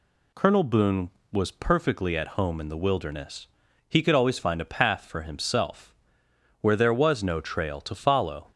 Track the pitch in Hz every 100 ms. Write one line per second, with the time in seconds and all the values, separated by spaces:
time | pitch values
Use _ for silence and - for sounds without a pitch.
0 | _ _ _ - 196 202 143 110 101 95
1 | 90 _ _ 101 92 _ - 175 - 110
2 | 90 80 78 - 92 80 76 78 98 92
3 | 78 73 71 - - _ _ _ _ 165
4 | 160 147 123 123 87 82 80 - 120 95
5 | - 82 80 73 - 120 95 - - _
6 | _ _ _ _ _ _ 107 104 117 117
7 | 156 131 98 80 - - 78 71 - -
8 | - 135 87 73 -